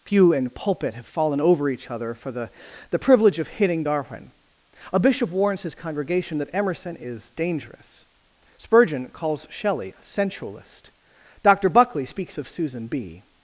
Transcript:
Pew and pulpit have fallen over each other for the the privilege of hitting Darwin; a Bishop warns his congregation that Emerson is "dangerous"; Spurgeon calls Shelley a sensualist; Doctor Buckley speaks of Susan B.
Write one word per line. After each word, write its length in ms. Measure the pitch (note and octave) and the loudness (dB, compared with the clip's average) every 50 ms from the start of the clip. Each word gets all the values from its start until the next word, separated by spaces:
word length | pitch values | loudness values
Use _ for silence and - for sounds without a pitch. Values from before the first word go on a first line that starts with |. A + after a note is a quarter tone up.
| _ | _
Pew 300 | - G3+ G3+ F#3+ E3+ D#3+ | 2 4 6 6 6 6
and 200 | C#3 C3 B2 - | 2 -2 -4 -6
pulpit 400 | - - G#3 F3+ - - B2 G#2 | -6 -4 -4 -2 -2 -4 -6 -6
have 120 | A#2+ A#2 | -8 -16
fallen 360 | - - E3 D#3 D#3 C#3+ C#3 | -10 -4 -2 -2 -2 0 2
over 280 | D3 F3 F3 C#3+ C#3+ C#3+ | 4 4 4 4 2 -4
each 200 | C3 A#2+ - - | -4 -4 -8 -12
other 220 | B2 A2 A#2 A2+ A#2 | -10 -8 -8 -8 -8
for 180 | - - C#3 | -8 -10 -10
the 180 | A#2 B2 A#2 G#2+ - - - - - - - _ | -8 -8 -8 -8 -12 -20 -20 -20 -20 -20 -8 _
the 100 | - E3 | -6 -2
privilege 400 | - - C4 G#3+ A3 G#3 D#3 E3+ | 6 6 6 8 8 4 4 4
of 100 | D3+ - | -6 -6
hitting 360 | - - G#3+ F3+ E3+ E3 | -2 0 0 0 0 -2
Darwin; 480 | D3+ D3 D3+ D3 C#3 - B2 G#2+ - - _ _ _ _ _ _ _ _ _ - - - - | -2 -2 -2 -2 -4 -6 -14 -16 -16 -20 _ _ _ _ _ _ _ _ _ -20 -10 -2 0
a 60 | F#3+ | 2
Bishop 320 | F3+ C#4 - - B3+ E3+ | 4 4 2 2 -2 -2
warns 320 | E3+ F#3+ G3+ G3+ G3 - - | 0 0 0 0 -2 -4 -8
his 100 | E3+ - | -10 -12
congregation 640 | - - D#3+ D#3 D3 C#3+ C#3+ F3+ F3+ E3+ - E3 | -10 -10 -8 -6 -6 -4 -2 -2 -2 -2 -2 -4
that 120 | D3 C#3+ - - | -4 -4 -4 -4
Emerson 420 | F#3+ G#3 F#3+ E3+ - - F3+ - | -2 -2 -2 -4 -6 -8 -12 -12
is 360 | - - B2 A#2+ A2 - - | -10 -10 -10 -10 -10 -14 -14
"dangerous"; 760 | _ - D#3+ F3+ E3+ D3 A2 A2+ - _ - - - - - _ _ _ _ _ _ _ _ _ _ | _ -4 -2 -2 -2 -4 -6 -10 -20 _ -20 -20 -20 -20 -20 _ _ _ _ _ _ _ _ _ _
Spurgeon 500 | _ - - A3 A#3 A#3+ E3+ D3+ B2+ B2+ | _ -2 6 6 6 6 6 2 -6 -6
calls 400 | - - - E3 D#3 D3+ C3+ - - | -10 -10 -6 -4 -4 -4 -4 -6 -14
Shelley 460 | - - - G#3 F3+ B2 F#2+ F#2+ - | -14 -4 -2 -2 -2 -2 -4 -8 -12
a 40 | - | -16
sensualist; 920 | - - - - G3+ G3 - - C3+ G#2 G2 G2 - - - - - - _ _ _ _ _ _ _ - _ - | -20 -8 -4 -2 -2 -2 -4 -8 -10 -10 -12 -14 -18 -20 -20 -20 -20 -20 _ _ _ _ _ _ _ -20 _ 2
Doctor 260 | - G#3 G3 G3 G3 | 4 4 4 6 2
Buckley 380 | F#3 D3+ A#3 B3 A#3+ - D3+ C3 | 4 6 4 4 4 0 -6 -6
speaks 320 | - - - F3+ - - | -6 -8 -10 -10 -8 -10
of 100 | - C3+ | -12 -12
Susan 380 | - - - E3 C#3+ B2 A#2+ A2+ | -10 -6 -6 -6 -6 -6 -8 -8
B. 400 | A#2+ D3 C3+ G#2+ F2 D#2+ F#2 _ _ _ _ | -6 -6 -6 -6 -8 -14 -18 _ _ _ _